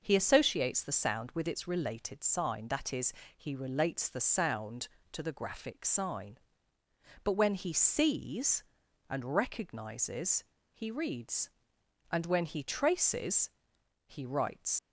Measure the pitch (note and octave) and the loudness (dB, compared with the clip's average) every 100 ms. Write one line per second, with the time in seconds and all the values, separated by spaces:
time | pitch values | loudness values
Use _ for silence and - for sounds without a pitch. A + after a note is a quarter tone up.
0 | - G3 - - - E3+ C3 - - - | 4 4 8 6 6 2 0 0 -2 0
1 | - A2 A#2+ E3 E3 - - F3 B2+ A#2 | 0 -2 -4 -2 -2 -4 -2 -2 -2 -4
2 | - - - - D3+ A2 A#2 C3+ - B2+ | -10 -4 -2 0 0 -2 -2 -4 -2 -2
3 | B2 - - _ D3+ C3+ C3 C3 E3 - | -2 -6 -20 _ -6 -4 -2 2 2 0
4 | - B2+ - - E3 A2 G#2+ A#2+ - - | -6 -2 0 2 2 0 -4 -8 -10 -12
5 | _ - D#3 C#3+ A2 - - - - - | _ -6 -6 -4 -8 -6 -10 -6 -2 0
6 | F#3+ A2 G2+ A#2 _ _ _ _ _ _ | -2 -4 -8 -16 _ _ _ _ _ _
7 | - - - G3 G#3 G3 F3+ D#3+ - - | -20 -2 0 4 4 4 -2 2 2 4
8 | D#4 F#3+ - F3 C#4 - - _ _ _ | 4 2 -4 -2 0 0 -4 _ _ _
9 | _ C3+ B2 D#3 B3+ - F3+ A2+ A2 A2+ | _ -4 0 0 0 -4 -8 -8 -10 -4
10 | - G#2+ F#3+ - - _ _ _ A3 A#3+ | -4 -2 -2 -2 -4 _ _ _ -8 -4
11 | D#4+ B2+ A#2 - - _ _ _ _ _ | -4 -4 -6 -6 -8 _ _ _ _ _
12 | _ E3+ E3+ F3 E3 D#3 - - D4 F4+ | _ -2 2 2 2 -4 -4 2 4 4
13 | - - D3 - - _ _ _ _ _ | 2 0 0 0 0 _ _ _ _ _
14 | _ - B2 C#3 A#2 - - - _ | _ -10 -4 0 0 -2 -6 -6 _